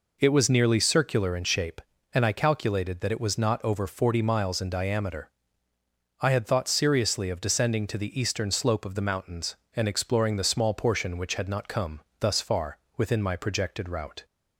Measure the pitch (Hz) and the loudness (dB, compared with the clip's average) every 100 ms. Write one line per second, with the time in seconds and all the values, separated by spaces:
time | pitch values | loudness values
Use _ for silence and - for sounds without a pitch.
0 | _ _ 139 143 120 123 120 113 - 165 | _ _ 4 6 6 6 6 4 4 2
1 | 139 120 92 90 90 - 82 - _ _ | 2 0 0 -2 -2 -2 -4 -8 _ _
2 | _ 131 113 - 156 151 113 101 90 90 | _ 2 2 2 0 2 0 0 -2 -4
3 | 101 110 110 95 110 117 113 104 95 - | -2 -2 -2 0 0 2 0 -2 -4 0
4 | 123 117 110 113 95 92 92 90 95 104 | 2 2 2 0 0 -2 -4 -2 -2 -2
5 | 101 78 - _ _ _ _ _ _ _ | -4 -8 -14 _ _ _ _ _ _ _
6 | _ _ 135 131 110 131 - - 147 139 | _ _ 2 2 2 0 2 0 2 2
7 | 107 - 92 90 101 - 120 110 104 104 | 2 -2 -4 -4 -2 0 2 0 -2 -4
8 | 104 135 117 - 104 - 131 110 98 98 | -4 -2 -4 -2 -2 0 2 0 -2 -2
9 | 101 95 - 85 - - _ - 107 - | -2 -2 -6 -8 -8 -10 _ -2 -2 -2
10 | - 117 110 104 92 - 110 104 120 101 | 0 2 2 0 -2 0 0 0 0 0
11 | 92 87 90 - 95 101 - - 85 78 | -4 -6 -4 -4 -4 -6 -4 -4 -4 -8
12 | _ _ 110 - - 101 76 - _ - | _ _ 0 0 -2 -2 -2 -10 _ -4
13 | 113 113 98 87 110 98 92 - 90 85 | 0 0 0 -2 -4 -2 -4 -4 -6 -6
14 | 73 - - _ _ | -8 -14 -20 _ _